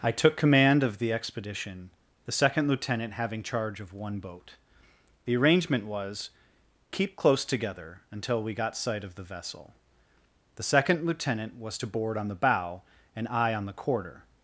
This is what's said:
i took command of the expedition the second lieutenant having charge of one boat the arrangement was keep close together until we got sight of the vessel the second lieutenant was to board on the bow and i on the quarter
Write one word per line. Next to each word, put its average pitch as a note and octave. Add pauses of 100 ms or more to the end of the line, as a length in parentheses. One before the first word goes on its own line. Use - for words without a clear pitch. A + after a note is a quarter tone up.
i A#2
took D#3
command C#3
of A2+
the A2+
expedition G2+ (340)
the B2
second C#3+
lieutenant A#2
having A2
charge A2
of F#2+
one G#2
boat F2+ (720)
the A#2+
arrangement D3
was G2+ (600)
keep -
close C#3
together F#2+ (100)
until A2
we G#2+
got A2+
sight G#2+
of F#2+
the G2
vessel F2 (800)
the -
second D3+
lieutenant B2
was A2
to -
board A2
on G#2
the G2+
bow F2+ (320)
and A2+
i A#2
on G#2
the G2+
quarter F2+ (200)